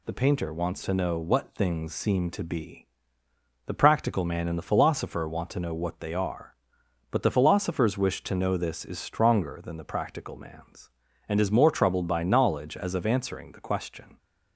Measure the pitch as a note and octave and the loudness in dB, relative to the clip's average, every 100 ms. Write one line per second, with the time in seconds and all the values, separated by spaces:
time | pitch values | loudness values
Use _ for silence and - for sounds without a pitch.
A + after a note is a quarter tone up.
0 | - G2 C3+ D3 D#2+ D#2+ F2 F#2+ - F#2+ | -8 0 2 2 -2 -2 -2 -2 -2 0
1 | F2+ E2 E2 C3 - - F#2+ E2 D#2+ - | 0 0 0 0 -2 -2 0 0 -4 -4
2 | G#2+ F#2+ F2 - E2+ E2+ D#2 - _ _ | 0 0 0 -4 -6 -6 -6 -16 _ _
3 | _ _ _ _ _ _ - - D3 D3+ | _ _ _ _ _ _ -8 4 4 4
4 | - G2 F2 E2+ E2+ E2+ - G#2+ D3+ D3+ | 0 -2 0 0 0 -2 0 4 4 2
5 | - F2 D#2+ D#2+ E2 F#2+ E2+ E2 E2+ - | -4 -4 -4 -4 -6 -6 -4 -4 -4 -6
6 | D#2+ E2+ F2 C#2 - _ _ _ _ _ | -6 -4 -4 -6 -16 _ _ _ _ _
7 | _ G#2+ A2+ B2+ C#3 G3+ - D3+ A2+ G2 | _ 0 2 4 6 4 2 2 2 4
8 | F#2+ - - F#2 F#2 F#2 E2+ D#2 - F2+ | 0 0 -4 0 0 0 -2 -4 -10 -10
9 | - - A#2 A2+ D2+ D2+ F2+ D#2+ D#2 F#2+ | -10 2 4 4 0 -8 -10 -10 -6 -6
10 | D#2 - - C#2+ F#2 E2 - - - _ | -6 -10 -12 -14 -14 -18 -20 -20 -20 _
11 | _ _ - G#2 G2+ G#2+ D#3 - G2 F#2 | _ _ -2 0 4 6 4 4 2 2
12 | E2+ E2+ F2 B2 A#2 D2 D2 - F#2+ F#2 | 0 -2 2 4 4 0 -6 -8 -4 -2
13 | G2+ B2+ - C2+ C#2 - - G2+ - - | 0 -2 -4 -12 -12 -18 -6 -6 -6 -16
14 | - - _ _ _ | -20 -20 _ _ _